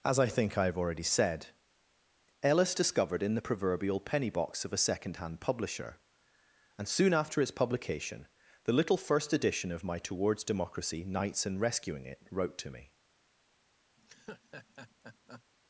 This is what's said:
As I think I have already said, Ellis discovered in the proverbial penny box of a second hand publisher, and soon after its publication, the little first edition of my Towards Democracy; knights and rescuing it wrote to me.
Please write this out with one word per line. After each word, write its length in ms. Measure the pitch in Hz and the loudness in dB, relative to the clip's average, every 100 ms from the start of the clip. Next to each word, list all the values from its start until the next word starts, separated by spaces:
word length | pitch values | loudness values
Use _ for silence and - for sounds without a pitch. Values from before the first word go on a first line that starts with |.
As 140 | 131 131 | 4 4
I 80 | |
think 320 | 120 - 107 101 | 4 4 2 4
I 80 | |
have 120 | 92 87 | 2 2
already 260 | 87 80 | 0 0
said, 440 | 85 - 101 82 - _ _ _ _ _ _ _ _ _ | 0 2 2 0 -8 _ _ _ _ _ _ _ _ _
Ellis 320 | 139 156 185 | 2 4 4
discovered 480 | - - - 92 90 | 2 2 2 2 2
in 140 | 98 113 | 0 0
the 60 | |
proverbial 600 | - 107 95 90 98 98 | -2 0 2 2 0 -2
penny 300 | - 147 120 | 0 -2 0
box 340 | 87 80 - | -2 -2 -4
of 100 | 92 | -4
a 40 | 98 | -2
second 400 | - 95 98 85 | 0 0 -4 -8
hand 240 | 85 82 | -8 -4
publisher, 600 | - 117 101 - 58 - _ _ _ _ _ _ _ - | -4 -2 -4 -6 -10 -12 _ _ _ _ _ _ _ -10
and 100 | 104 | -4
soon 280 | - 190 | 4 4
after 260 | 165 156 - | 4 2 0
its 100 | 127 | 0
publication, 760 | - 123 123 - 78 - - 71 _ _ _ | 2 2 2 -2 -4 -6 -12 -16 _ _ _
the 80 | - | 2
little 260 | 123 165 185 | 2 4 0
first 340 | - 147 - | 4 0 2
edition 380 | 147 120 - 92 | 2 2 0 -4
of 120 | 85 | -4
my 140 | 92 85 | -4 -6
Towards 460 | - 90 101 107 | -4 0 0 0
Democracy; 600 | - 101 87 - - 82 | -2 -2 -2 -4 -6 -6
knights 440 | 92 95 98 - 104 | -4 -2 -2 -2 -4
and 120 | 95 | 0
rescuing 460 | 117 - - 73 | -2 -2 -6 -8
it 220 | 64 67 - | -10 -16 -8
wrote 280 | 90 90 - | -2 -2 -4
to 120 | 73 | -12
me. 220 | 64 67 _ _ _ _ _ _ _ _ _ _ _ _ - - - _ 151 - - 123 _ 113 107 _ 120 _ _ | -14 -20 _ _ _ _ _ _ _ _ _ _ _ _ -20 -18 -18 _ -20 -20 -20 -20 _ -20 -20 _ -20 _ _